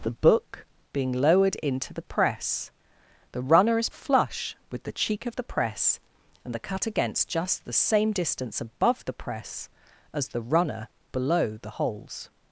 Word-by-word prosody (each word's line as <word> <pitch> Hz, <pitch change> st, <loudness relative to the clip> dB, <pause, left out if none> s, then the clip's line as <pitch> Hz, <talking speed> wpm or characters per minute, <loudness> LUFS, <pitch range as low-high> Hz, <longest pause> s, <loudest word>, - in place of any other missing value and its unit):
The 115 Hz, -, -1 dB
book 115 Hz, -, +3 dB, 0.3 s
being 130 Hz, -2 st, -1 dB
lowered 170 Hz, +9 st, +5 dB
into 130 Hz, -3 st, -3 dB
the -, -, -7 dB
press, -, -, 0 dB, 0.6 s
the 125 Hz, -, -4 dB
runner 185 Hz, -, +6 dB
is 230 Hz, -, +1 dB
flush 270 Hz, -2 st, 0 dB
with -, -, -7 dB
the -, -, -6 dB
cheek 215 Hz, +2 st, -2 dB
of 240 Hz, -, -5 dB
the 250 Hz, -, -4 dB
press 110 Hz, -, +1 dB, 0.4 s
and 120 Hz, -2 st, -8 dB
the -, -, -3 dB
cut 190 Hz, -, -3 dB
against 225 Hz, -, +1 dB
just 170 Hz, +2 st, -1 dB
the -, -, -10 dB
same 215 Hz, 0 st, +4 dB
distance 150 Hz, -, -1 dB
above 180 Hz, -, 0 dB
the -, -, -4 dB
press -, -, -8 dB, 0.5 s
as 145 Hz, -2 st, -1 dB
the 120 Hz, -, -4 dB
runner 115 Hz, -4 st, 0 dB, 0.2 s
below 130 Hz, -3 st, 0 dB
the 110 Hz, -1 st, -11 dB
holes. 105 Hz, 0 st, -5 dB
150 Hz, 165 wpm, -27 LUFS, 120-200 Hz, 0.6 s, runner